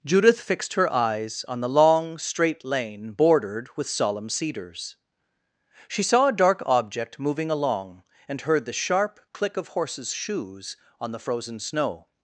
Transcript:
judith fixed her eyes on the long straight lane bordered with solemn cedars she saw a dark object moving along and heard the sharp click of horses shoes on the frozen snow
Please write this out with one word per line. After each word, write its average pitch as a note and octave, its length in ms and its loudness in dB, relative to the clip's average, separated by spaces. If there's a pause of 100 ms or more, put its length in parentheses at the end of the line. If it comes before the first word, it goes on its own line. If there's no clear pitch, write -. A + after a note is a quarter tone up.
judith G3 380 6
fixed - 320 -6
her F#3 180 0
eyes A2 560 -2
on B2 140 -6
the B2 80 -2
long D#3+ 480 4
straight - 480 -2
lane A2+ 460 -4
bordered B2 640 4
with C#3+ 140 -4
solemn G#2 400 -2
cedars G2+ 680 -8 (920)
she - 120 -4
saw B3+ 260 4
a A3+ 100 0
dark F#3 260 4
object A#2 560 0
moving D3 300 -2
along G2+ 540 -2 (220)
and C#3 140 -8
heard D3+ 240 2
the A#2 80 -8
sharp G3 480 -2 (140)
click G3+ 240 -4
of - 180 -8
horses C#3+ 380 -4
shoes G2 640 -8 (240)
on A#2 100 -6
the A2+ 80 -8
frozen A#2 400 -6
snow A#2 460 -4 (180)